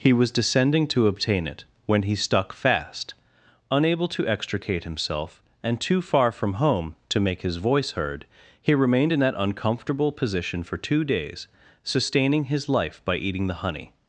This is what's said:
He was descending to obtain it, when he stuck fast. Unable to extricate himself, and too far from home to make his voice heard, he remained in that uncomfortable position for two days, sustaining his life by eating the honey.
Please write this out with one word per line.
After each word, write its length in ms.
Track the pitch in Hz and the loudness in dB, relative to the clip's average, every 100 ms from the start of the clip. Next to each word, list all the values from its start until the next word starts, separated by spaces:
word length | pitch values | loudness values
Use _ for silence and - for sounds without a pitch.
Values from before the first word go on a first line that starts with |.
He 120 | 135 | 6
was 180 | 123 120 | 6 4
descending 560 | 123 113 131 131 156 151 | 0 0 2 2 2 0
to 180 | 123 | 2
obtain 400 | 107 95 - 98 | 2 2 -2 0
it, 200 | 80 - - _ | -2 -10 -20 _
when 160 | - 104 | 0 0
he 140 | 101 | 2
stuck 380 | 104 - 101 95 | -2 0 0 0
fast. 600 | - 131 104 - - - - _ _ _ _ _ | -2 2 2 -2 -12 -12 -14 _ _ _ _ _
Unable 380 | 135 160 170 175 | 0 2 0 -2
to 200 | - - | -2 -2
extricate 560 | 104 - 101 - 87 | -2 -2 -4 -2 -4
himself, 600 | 85 80 - 76 80 - _ _ | -4 -8 -4 -4 -6 -10 _ _
and 180 | 117 117 | -4 -4
too 220 | - 185 | 0 -2
far 300 | 175 147 123 | 2 4 4
from 220 | - 104 | 2 -2
home 420 | 95 151 101 80 - _ | 2 2 2 -2 -10 _
to 100 | 107 | 0
make 240 | 98 90 | 2 0
his 140 | 92 87 | -4 -2
voice 340 | 104 139 135 | 0 0 -2
heard, 340 | - 73 71 - - - _ | -4 -6 -6 -14 -20 -20 _
he 140 | - | 0
remained 400 | 143 131 123 156 | 4 4 4 2
in 80 | 156 | 2
that 140 | 131 - | 0 0
uncomfortable 760 | 98 98 110 120 - 139 147 | -2 0 -2 0 -4 -2 -2
position 500 | 143 120 92 85 90 | 0 -2 -2 -4 -6
for 140 | 87 90 | -6 -8
two 260 | - 151 | -2 -2
days, 440 | 147 101 73 - - _ - _ | 0 -2 -4 -12 -18 _ -20 _
sustaining 600 | - 135 - 143 135 151 135 | -4 -2 0 0 2 0 0
his 240 | 147 139 | -4 0
life 320 | 131 80 - | 0 -2 -6
by 140 | - 87 | -4 -2
eating 300 | 92 92 95 | -2 -2 -4
the 120 | 87 | -2
honey. 320 | 95 76 - _ | -4 -6 -12 _